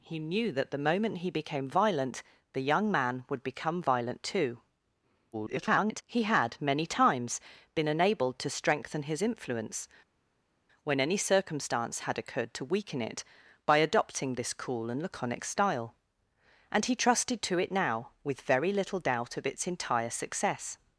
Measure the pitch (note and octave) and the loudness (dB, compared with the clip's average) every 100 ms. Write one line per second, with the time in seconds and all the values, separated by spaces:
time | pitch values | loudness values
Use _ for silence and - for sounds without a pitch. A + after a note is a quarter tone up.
0 | - D#3+ D#3 G3 A#3 C3+ - C#3 D3 F#3 | -8 -8 -2 0 0 0 -2 0 2 2
1 | A3 F3+ F3 D#3 - C#3+ C3+ F3 G#3+ D#3+ | 0 -2 -2 -4 -4 -4 0 2 4 2
2 | C3 A#2 - _ _ C3+ C3+ D#3 G#3+ E3 | -2 -6 -14 _ _ -4 2 2 4 2
3 | B2 B2+ B2 C3+ C3 - D#3+ F3 D3+ B2 | 2 -2 -6 -6 -6 -4 -2 0 2 2
4 | A#2+ - - G3 C3+ A#2+ _ _ _ _ | 0 -4 -4 0 0 -2 _ _ _ _
5 | _ _ _ A2 G#2+ - - E3 G#3 - | _ _ _ -8 -4 -4 2 2 2 -4
6 | _ A#3+ G#3+ G3+ A#2 - C#3+ C#3 E3 - | _ -2 2 2 2 -2 0 0 -2 4
7 | B3+ C3+ A#2+ - - - _ - D3+ D#3 | 4 4 -4 -8 -12 -20 _ -2 0 4
8 | F#3+ A3 B2+ B2+ C#3+ - - D3+ - D#3 | 2 4 0 -2 -6 0 2 0 0 -6
9 | C#3+ D3+ A3 A#3 - A#2 A2 - - - | -4 -2 -2 -2 -4 -4 -4 -10 -12 -20
10 | _ _ _ _ _ _ _ _ - C#3 | _ _ _ _ _ _ _ _ -2 2
11 | C#3 G3 - G3 - D3 - B2 A#2 - | 2 0 4 4 4 -6 -2 -2 -2 -4
12 | - A#2+ - - A#2 - C3 G3 - C#3 | -4 -4 -4 -6 -6 -6 -4 -4 -2 -6
13 | A2 - - - - _ - D3+ D#3 A3 | -4 -8 -14 -20 -20 _ 4 6 6 4
14 | - - C3+ B2 A#2 - - A#2+ A2+ B2 | 2 -4 -4 -2 -4 -6 -4 -4 -2 -4
15 | F3+ - B2 A#2+ - - G3+ C#3 A#2 _ | -4 -4 -4 -4 -4 0 2 0 -6 _
16 | _ _ _ _ _ _ _ G#3 G#3 B3+ | _ _ _ _ _ _ _ 0 0 2
17 | A#3 A#3+ - A#3+ - F#3+ - F#3+ D#3 A2+ | 4 4 0 -4 0 0 0 0 0 -2
18 | B2 _ C#3+ C3+ - C3 F3 G3+ F#3 F#3+ | -6 _ -6 -6 2 2 4 0 -2 -2
19 | D3 A#2+ A#2+ - - - - F3+ - A#2+ | 0 0 -2 -4 -4 -4 -6 -4 0 0
20 | A#2 - - - G3 C#3+ - - _ | 0 -6 -6 -2 -2 -2 -8 -14 _